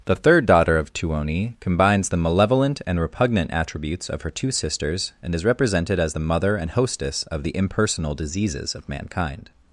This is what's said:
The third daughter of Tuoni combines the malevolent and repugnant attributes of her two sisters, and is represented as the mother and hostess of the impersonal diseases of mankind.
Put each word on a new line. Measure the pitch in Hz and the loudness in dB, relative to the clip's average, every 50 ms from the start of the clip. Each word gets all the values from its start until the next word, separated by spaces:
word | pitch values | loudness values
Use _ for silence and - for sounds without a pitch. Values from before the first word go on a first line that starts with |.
| - | 0
The | - 95 | -2 -2
third | - - 151 175 170 127 | 2 4 6 6 6 6
daughter | 98 92 85 82 - 82 | 6 6 6 6 4 2
of | 80 76 - _ | 2 0 -2 _
Tuoni | - - 82 78 76 73 76 78 87 104 120 117 _ | -6 -4 -2 -2 -2 -2 -2 -2 -2 -2 -4 -6 _
combines | - 95 90 85 92 101 104 98 92 | -4 -2 2 4 4 4 4 2 2
the | - - | 0 0
malevolent | 87 82 82 85 92 107 107 131 131 135 139 143 - - | 0 2 2 4 4 4 4 4 2 2 0 -2 -4 -4
and | - 90 85 | -2 0 0
repugnant | 82 78 - - 127 123 117 98 80 - | -2 -2 0 0 0 2 2 0 0 0
attributes | - 82 80 - - 78 76 76 85 87 - - | -2 -4 -4 -4 -6 -6 -4 -4 -6 -6 -6 -8
of | - 78 | -8 -6
her | - 80 | -6 -8
two | - - - 131 | -6 -4 -4 -4
sisters, | 127 - - 78 - - 73 73 82 90 - - _ _ | -4 -2 -4 -4 -4 -4 -2 -4 -2 -4 -6 -8 _ _
and | - 85 85 | -6 -4 -4
is | 82 82 | 0 0
represented | 113 123 - 143 113 95 87 87 - 98 87 | 0 2 2 2 2 2 0 0 0 0 0
as | 82 80 | 0 0
the | - 80 | 0 -2
mother | 78 80 82 85 90 101 107 | 0 0 0 2 2 0 0
and | 101 82 82 | 0 -4 -2
hostess | - 123 131 120 - - 69 67 - - - | 0 0 0 0 -2 -4 -6 -6 -4 -6 -8
of | - - 76 71 | -6 -8 -4 -4
the | 82 - | -4 -2
impersonal | 90 95 92 - - 110 107 - - 80 73 73 | 0 -2 0 2 0 0 0 0 -2 -2 -4 -2
diseases | 73 80 73 80 98 107 101 73 65 - - - | -4 -4 -4 -2 -2 -2 -2 -2 -4 -8 -8 -10
of | - - - | -10 -10 -8
mankind. | 71 - - - - 95 87 76 69 - - - _ _ _ _ | -8 -8 -8 -8 -4 -4 -4 -4 -6 -10 -16 -20 _ _ _ _